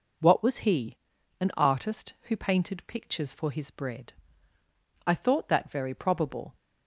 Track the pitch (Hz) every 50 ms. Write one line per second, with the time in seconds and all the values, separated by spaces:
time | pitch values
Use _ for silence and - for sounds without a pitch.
0 | _ _ _ _ 160 165 - - - 254 - - - 220 185 139 113 123 - _
1 | _ _ _ _ _ _ _ _ 185 190 - - 151 139 135 131 - 214 220 -
2 | - - - _ _ - 226 - - - 190 185 175 - 196 175 _ - - -
3 | _ _ - - 151 135 - - - 147 120 135 139 - _ - 143 127 117 120
4 | 117 - _ - _ _ _ _ _ _ _ _ _ _ _ _ _ _ _ _
5 | _ 180 175 - - 247 269 320 - - 165 - - - - 143 131 131 127 _
6 | - 185 180 160 160 131 - 117 110 - _ _ _ _ _ _ _